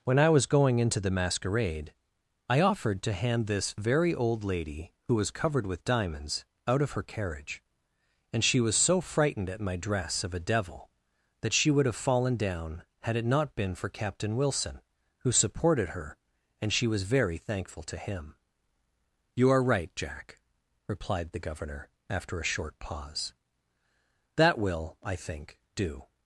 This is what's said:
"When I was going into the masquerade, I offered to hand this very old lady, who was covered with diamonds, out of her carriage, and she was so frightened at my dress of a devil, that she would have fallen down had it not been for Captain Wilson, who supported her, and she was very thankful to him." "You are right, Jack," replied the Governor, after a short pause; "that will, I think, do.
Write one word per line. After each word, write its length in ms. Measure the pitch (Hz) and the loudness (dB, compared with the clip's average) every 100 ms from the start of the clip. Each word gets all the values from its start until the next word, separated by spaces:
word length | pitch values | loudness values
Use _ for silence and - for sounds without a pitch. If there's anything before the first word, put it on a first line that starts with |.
"When 140 | - 123 | 2 4
I 120 | 160 | 6
was 180 | 151 - | 4 6
going 320 | 143 139 120 | 4 6 4
into 200 | 117 107 | 2 2
the 120 | 95 | 0
masquerade, 800 | 92 90 - 95 107 101 78 76 _ _ _ _ _ - | 0 0 -2 -2 -2 -2 -4 -10 _ _ _ _ _ 0
I 100 | 127 | 2
offered 440 | 190 196 113 95 | 4 2 -2 -2
to 100 | - | -2
hand 320 | 92 120 120 | -2 0 0
this 300 | 107 104 - - | 0 -2 -2 -4
very 380 | 104 143 175 | 0 2 2
old 280 | 160 117 113 | 0 0 0
lady, 500 | 101 90 78 76 85 _ - | -2 -2 -4 -8 -12 _ 0
who 60 | |
was 160 | 113 98 | 0 0
covered 380 | - 165 143 98 | -2 -2 0 -2
with 160 | 90 | -4
diamonds, 600 | - 120 95 71 73 - - _ | 0 0 0 -4 -6 -8 -8 _
out 160 | - 135 | 0 0
of 120 | 143 | 0
her 100 | 110 | -4
carriage, 580 | - - 95 76 76 - _ _ _ _ _ _ _ | -6 -6 -6 -6 -12 -14 _ _ _ _ _ _ _
and 100 | 117 | 0
she 160 | - 135 | 4 4
was 160 | 113 | 4
so 240 | - - 180 | 4 4 2
frightened 480 | - - 151 127 92 | 2 2 2 2 -4
at 140 | 92 | -2
my 140 | 101 | -2
dress 480 | 90 101 101 87 - | -2 -2 -2 -2 -4
of 100 | 95 | -4
a 60 | 87 | -4
devil, 500 | 82 113 90 - - _ _ _ _ _ | 0 0 0 -12 -18 _ _ _ _ _
that 120 | 113 | 0
she 160 | - 156 | 2 4
would 160 | 143 | 4
have 100 | 127 | 2
fallen 400 | - - 123 127 | 0 2 2 2
down 460 | 117 101 87 80 80 - _ | 2 0 -2 -6 -10 -14 _
had 140 | - | -2
it 100 | 117 | 0
not 280 | 117 143 147 | 2 2 0
been 220 | - 98 | -2 -2
for 140 | 90 101 | -2 -6
Captain 460 | - 104 - 107 | -4 -6 -4 -4
Wilson, 460 | 113 143 - - 69 _ _ _ _ | 0 0 0 -4 -10 _ _ _ _
who 120 | 131 | 2
supported 580 | - 104 - 165 143 90 | 2 2 2 2 2 0
her, 280 | - 76 - _ _ _ _ | -6 -12 -14 _ _ _ _
and 140 | 107 | -2
she 140 | - 117 | 0 2
was 160 | 107 | 0
very 340 | 95 135 104 82 | 2 2 2 -2
thankful 460 | - 101 92 - | -4 -6 -6 -12
to 140 | - - | -10 -10
him." 400 | - 95 73 - _ _ _ _ _ _ _ _ _ | -8 -8 -10 -18 _ _ _ _ _ _ _ _ _
"You 160 | - 127 | 2 4
are 100 | 135 | 4
right, 340 | 127 107 80 | 4 0 -2
Jack," 440 | - 71 - - - _ _ _ _ - | -8 -8 -10 -16 -20 _ _ _ _ -8
replied 440 | 104 - 92 85 | -8 -4 -4 -4
the 80 | - | -8
Governor, 500 | 82 80 76 73 - _ - | -8 -8 -10 -10 -14 _ -6
after 300 | 98 - 85 | -6 -4 -6
a 120 | - | -4
short 280 | - 78 _ | -4 -6 _
pause; 560 | - 76 73 76 - _ _ _ _ _ _ _ _ _ _ | -10 -10 -8 -8 -8 _ _ _ _ _ _ _ _ _ _
"that 220 | - 165 120 | 4 4 6
will, 400 | 101 82 80 - | 0 -2 -6 -8
I 120 | 104 | -8
think, 440 | 92 - 80 76 - _ | -6 -8 -10 -12 -20 _
do. 300 | - 90 69 - _ | -4 -4 -4 -16 _